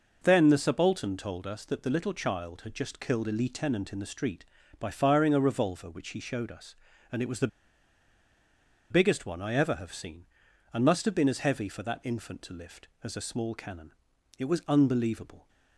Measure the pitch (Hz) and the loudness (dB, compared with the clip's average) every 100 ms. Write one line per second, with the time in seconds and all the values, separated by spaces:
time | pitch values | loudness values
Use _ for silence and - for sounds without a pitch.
0 | _ _ - 185 151 143 - - 180 185 | _ _ 4 8 8 6 4 4 2 2
1 | 104 95 107 90 95 104 - 139 131 151 | -4 -6 -6 -6 -8 -10 -6 -4 -2 -2
2 | 208 185 131 92 87 87 110 - 135 - | -2 -4 -4 -4 -8 -12 -14 -8 -10 -8
3 | - 117 110 107 127 - 156 110 95 98 | -2 -2 0 0 -2 -2 -2 -2 -4 -8
4 | 98 - 135 85 - _ _ - 107 - | -10 -4 -6 -6 -16 _ _ -8 -8 0
5 | 139 147 156 143 135 123 104 90 90 87 | 4 6 6 4 4 2 -2 -2 -12 -12
6 | - 113 - 123 113 85 - - _ _ | -10 -10 -6 -6 -6 -10 -18 -20 _ _
7 | _ 117 123 120 120 _ _ _ _ _ | _ -6 -4 -2 -2 _ _ _ _ _
8 | _ _ _ _ _ _ _ _ _ 170 | _ _ _ _ _ _ _ _ _ 4
9 | 190 156 - 85 104 123 156 85 90 - | 4 2 -4 -8 -2 2 2 -2 -6 -12
10 | 92 82 - _ _ _ _ 117 131 175 | -12 -14 -20 _ _ _ _ 2 4 4
11 | 226 185 139 123 147 131 101 - 104 117 | 0 2 2 2 -2 -2 -6 -6 -8 -6
12 | 127 117 - 90 - 87 85 - - _ | -4 -6 -6 -14 -12 -14 -14 -20 -20 _
13 | 113 107 - 123 113 110 - 87 78 _ | -10 -8 -8 -6 -6 -6 -10 -14 -16 _
14 | _ _ _ _ 131 170 - 147 135 123 | _ _ _ _ -2 -2 4 6 6 4
15 | 117 107 - - _ _ _ | 0 -4 -10 -18 _ _ _